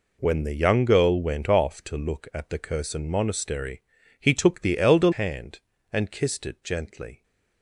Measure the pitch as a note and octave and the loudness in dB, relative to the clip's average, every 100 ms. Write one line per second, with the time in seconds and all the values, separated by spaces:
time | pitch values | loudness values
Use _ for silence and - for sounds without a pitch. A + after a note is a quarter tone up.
0 | _ _ E2+ D#2+ D2 D2 E2+ A#2+ A#2+ G2 | _ _ -2 0 -2 0 2 4 4 6
1 | F2 F2+ E2 D2 D2 G2+ C#2 - - D2+ | 6 2 -2 -4 2 2 2 -6 -10 -6
2 | D2+ D2+ - D#2 - D#2 - D#2+ D2 D#2 | -6 -6 -8 -12 -8 -10 -4 -6 -4 -6
3 | D2+ F#2 A2 G2 - D2 C2+ B1+ _ _ | -4 -2 -2 -4 -6 -6 -8 -12 _ _
4 | _ _ C#3+ C#3+ F3 - G2 D2+ G#2 E3 | _ _ 0 4 2 2 -2 2 4 6
5 | F3 - G2+ C2+ A#1 - _ _ _ A2 | 4 0 -4 -6 -12 -18 _ _ _ -4
6 | G2+ - C#3+ - - - - E2+ D#2 - | -4 -4 -6 -4 -10 -12 -8 -6 -6 -12
7 | A#1+ - _ _ _ _ | -16 -16 _ _ _ _